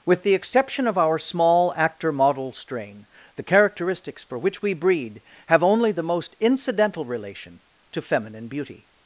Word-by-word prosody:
With 180 0 +1
the 200 - +3
exception 260 +6 +2
of 215 -4 -1
our 160 -2 +2
small 170 +2 +2
actor 160 0 0
model 135 -2 0
strain, 105 -5 -11 0.3
the - - -10
characteristics 190 -5 +1
for 125 - -11
which 195 - -3
we 205 -1 -1
breed 160 - -2 0.3
have 165 0 +5
only 215 +5 +3
the 175 -5 -4
most 170 0 -4
incidental 220 - +1
relation 100 -7 -10 0.3
to - - -6
feminine 110 +1 -4
beauty. 140 +3 -11
165 Hz, 160 wpm, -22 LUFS, 135-195 Hz, 0.3 s, have